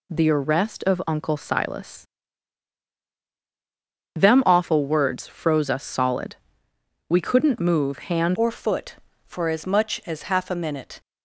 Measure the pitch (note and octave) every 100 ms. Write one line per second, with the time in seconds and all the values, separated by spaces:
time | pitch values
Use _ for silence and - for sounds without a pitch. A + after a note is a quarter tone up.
0 | _ D#3 D#3 D3+ C#3 D#3 A3 - F#3+ F3+
1 | - D#3 - D3+ - - - - - -
2 | _ _ _ _ _ _ _ _ _ _
3 | _ _ _ _ _ _ _ _ _ _
4 | _ D3+ F#3+ C4 F3+ F3+ - D#3 C#3 D#3
5 | C#3 B2 - - E3 D#3 C#3+ C3+ - -
6 | B2+ B2 - - _ _ _ _ _ _
7 | _ F3 - B3+ D4+ A3 F3 E3 C#3 C#3
8 | - E3+ E3+ F#3 A3+ - A3+ F3 - -
9 | _ _ _ - E3 D#3+ F3+ G3+ G#3+ -
10 | - D#3+ - F#3 - F3 E3 C#3+ - -
11 | _ _